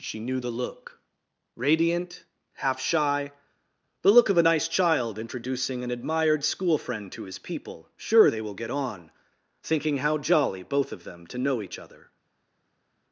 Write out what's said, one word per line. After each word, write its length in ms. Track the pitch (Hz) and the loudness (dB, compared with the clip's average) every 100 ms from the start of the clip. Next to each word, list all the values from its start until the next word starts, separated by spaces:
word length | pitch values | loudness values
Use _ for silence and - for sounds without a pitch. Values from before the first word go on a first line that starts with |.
She 180 | - 110 | -8 -6
knew 200 | 120 131 | -4 -2
the 120 | 123 | -2
look, 520 | 117 117 - - - _ _ _ _ _ - | -4 -4 -6 -18 -20 _ _ _ _ _ -4
radiant, 680 | 131 160 165 175 180 - _ _ _ | 0 2 2 0 -4 -12 _ _ _
half 260 | - 135 131 | -4 -2 -2
shy, 540 | - 160 147 143 143 - _ _ _ _ _ _ | 0 0 2 0 -4 -12 _ _ _ _ _ _
the 120 | 190 | 6
look 160 | 233 233 | 6 6
of 80 | 175 | 4
a 60 | |
nice 260 | 165 165 - | 4 2 0
child 500 | - 180 151 117 104 | 0 2 2 0 -4
introducing 680 | 113 123 123 127 - 127 | -6 -6 -4 -4 -4 -4
an 60 | 123 | -4
admired 540 | 123 131 160 156 151 | -4 -2 0 2 0
school 340 | 143 - 185 147 | -2 -2 0 0
friend 340 | - 110 101 | 0 -6 -6
to 100 | - | -8
his 160 | 98 - | -10 -10
people, 500 | - 160 - 85 - _ | -8 -8 -8 -12 -16 _
sure 340 | - 226 175 | 4 6 8
they 140 | 113 | 4
will 140 | 107 | -6
get 140 | 101 113 | -6 -4
on, 420 | 143 131 98 80 _ _ _ _ _ | -2 -2 -6 -14 _ _ _ _ _
thinking 360 | - 160 151 143 | -4 0 0 0
how 180 | 143 156 | 0 -2
jolly 460 | 135 160 127 95 | 2 2 2 -2
both 280 | 92 139 139 | -2 0 0
of 140 | 98 | -6
them 200 | 98 87 85 | -12 -14 -10
to 120 | 123 | -4
know 220 | 135 123 | -2 -2
each 180 | 98 - | -4 -10
other. 320 | 82 78 - _ _ _ _ _ _ _ _ _ _ | -14 -20 -20 _ _ _ _ _ _ _ _ _ _